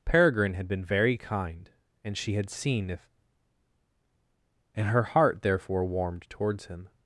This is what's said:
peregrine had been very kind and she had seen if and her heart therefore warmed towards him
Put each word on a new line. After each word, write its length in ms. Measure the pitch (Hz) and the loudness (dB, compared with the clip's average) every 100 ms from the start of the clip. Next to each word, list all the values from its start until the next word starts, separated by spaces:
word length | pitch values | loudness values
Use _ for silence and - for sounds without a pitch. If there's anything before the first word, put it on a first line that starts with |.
peregrine 500 | - 165 170 113 101 | 4 4 4 4 0
had 120 | 92 92 | 0 -4
been 160 | 95 | -4
very 340 | 92 101 117 123 | 0 2 2 0
kind 540 | - 104 87 85 92 _ _ _ | -4 -4 -4 -8 -18 _ _ _
and 140 | 107 101 | -8 -6
she 160 | - | -2
had 160 | 104 98 | -2 -4
seen 400 | - 143 120 92 | -4 -2 -2 -4
if 200 | 90 _ _ _ _ _ _ _ _ _ _ _ _ _ _ _ _ _ | -8 _ _ _ _ _ _ _ _ _ _ _ _ _ _ _ _ _
and 140 | - 104 | -4 2
her 160 | 120 | 2
heart 380 | 113 160 147 92 | 4 4 4 2
therefore 440 | 101 95 - 95 | 0 0 0 -2
warmed 440 | 92 92 90 87 - | 0 -2 -4 -6 -14
towards 380 | - 104 104 - | -4 -4 -4 -10
him 220 | 87 92 _ | -16 -16 _